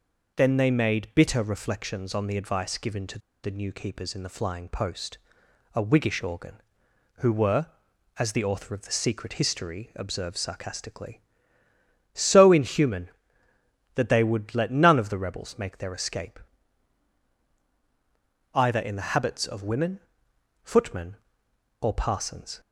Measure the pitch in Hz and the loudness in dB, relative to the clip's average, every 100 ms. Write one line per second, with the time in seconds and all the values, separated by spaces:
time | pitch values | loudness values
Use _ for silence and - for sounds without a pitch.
0 | _ _ _ - 131 131 131 123 113 110 | _ _ _ 2 4 4 2 2 2 0
1 | 104 - 156 127 107 101 - 101 - 101 | 2 4 4 4 -2 -4 -4 -6 -6 -8
2 | 95 104 101 101 98 95 92 - 117 101 | -6 -6 -4 -4 -4 -4 -4 -6 -6 -6
3 | 95 - _ _ 104 98 101 - 104 - | -10 -14 _ _ -10 -6 -8 -6 -10 -8
4 | 92 98 92 - 101 87 87 - 98 - | -10 -10 -12 -6 -6 -6 -10 -4 -4 -4
5 | - - _ _ _ _ _ 117 107 151 | -14 -14 _ _ _ _ _ -4 2 2
6 | 110 - 90 85 87 - _ _ _ _ | 2 -4 -6 -8 -14 -18 _ _ _ _
7 | _ - 123 110 104 113 160 _ _ _ | _ -2 0 4 4 2 -2 _ _ _
8 | _ - 117 123 101 98 - 101 - - | _ -6 -2 0 -2 -4 -6 -12 -6 -2
9 | 127 - - - 147 - 87 87 120 - | -2 -4 -10 -4 -2 -2 -8 -10 -12 -12
10 | 101 - 87 - - 92 - - - - | -10 -6 -6 -6 -8 -8 -10 -12 -14 -14
11 | 101 - _ _ _ _ _ _ _ _ | -16 -16 _ _ _ _ _ _ _ _
12 | _ - - 196 190 170 131 - 143 95 | _ -6 6 10 10 8 4 2 2 0
13 | 87 _ _ _ _ _ _ _ _ - | -10 _ _ _ _ _ _ _ _ -4
14 | 113 117 110 113 104 117 110 135 170 143 | 2 4 4 0 -2 -4 0 6 6 6
15 | 104 98 92 87 - - 95 - 95 90 | 2 -4 -6 -8 -14 -8 -10 -8 -10 -8
16 | - 98 87 - - _ _ _ _ _ | -8 -8 -10 -16 -20 _ _ _ _ _
17 | _ _ _ _ _ _ _ _ _ _ | _ _ _ _ _ _ _ _ _ _
18 | _ _ _ _ _ 135 123 113 104 101 | _ _ _ _ _ 2 4 2 -2 -6
19 | - 120 117 - - 95 101 120 170 196 | -2 -2 -2 -6 -10 -6 -4 -2 -2 -6
20 | _ _ _ _ _ _ - 156 - 92 | _ _ _ _ _ _ 2 2 2 -10
21 | 85 101 _ _ _ _ _ _ 113 104 | -12 -16 _ _ _ _ _ _ -2 -2
22 | - 98 - 98 - - _ | -2 -2 -6 -10 -16 -20 _